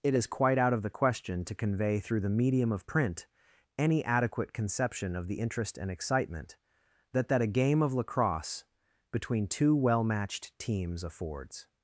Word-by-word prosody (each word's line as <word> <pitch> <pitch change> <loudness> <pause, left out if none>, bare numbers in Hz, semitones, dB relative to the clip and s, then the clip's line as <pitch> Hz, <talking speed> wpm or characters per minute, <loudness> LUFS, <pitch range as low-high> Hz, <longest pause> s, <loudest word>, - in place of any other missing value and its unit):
It 140 -2 +3
is 120 -3 +3
quite 130 +3 +3
out 125 -1 +5
of 115 - 0
the 105 - -3
question 100 -9 0
to - - -7
convey 105 -1 0
through 105 +2 -2
the 100 - -1
medium 120 +1 +3
of 100 -3 -5
print 105 - 0 0.5
any 155 +1 +3
adequate 120 -1 0
conception 105 -3 -2
of 90 -1 -6
the 100 +2 -5
interest 115 -1 -3
and 95 - -6
excitement 90 - -2 0.6
that 130 -2 +1
that 130 -3 +4
a 115 - +2
game 135 +7 +3
of 145 -3 +2
lacrosse 80 - -1 0.5
between 110 -4 -1
two 150 - +4
well 120 -5 +4
matched 105 -3 -3
teams 90 -5 -4
affords. 80 -5 -10
110 Hz, 170 wpm, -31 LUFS, 95-130 Hz, 0.6 s, out